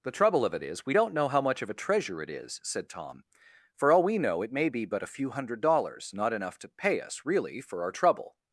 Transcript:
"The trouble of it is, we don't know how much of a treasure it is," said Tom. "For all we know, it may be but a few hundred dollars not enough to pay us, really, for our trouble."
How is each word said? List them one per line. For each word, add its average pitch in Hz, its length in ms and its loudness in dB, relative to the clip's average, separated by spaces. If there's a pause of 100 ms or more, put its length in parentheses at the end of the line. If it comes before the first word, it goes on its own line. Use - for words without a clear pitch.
"The 131 80 -4
trouble 190 320 4
of 92 100 2
it 76 100 -4
is, 76 220 -8
we 135 80 -2
don't 214 220 4
know 151 160 2
how 139 120 4
much 135 200 0
of 107 80 -6
a 107 60 -8
treasure 98 480 -2
it 76 80 -8
is," 64 320 -10
said - 260 -6
Tom. 71 360 -12 (500)
"For 143 180 4
all 180 100 8
we 214 140 2
know, 98 260 2
it 113 100 -6
may 156 160 0
be 117 160 -2
but 95 180 -2
a 90 40 -8
few 135 240 -6
hundred 120 300 -6
dollars 135 540 0
not 107 180 0
enough 95 280 -6
to 95 80 -16
pay 185 320 -2
us, - 240 -14
really, 127 360 -2
for 87 220 -8
our 90 100 -2
trouble." - 440 2 (160)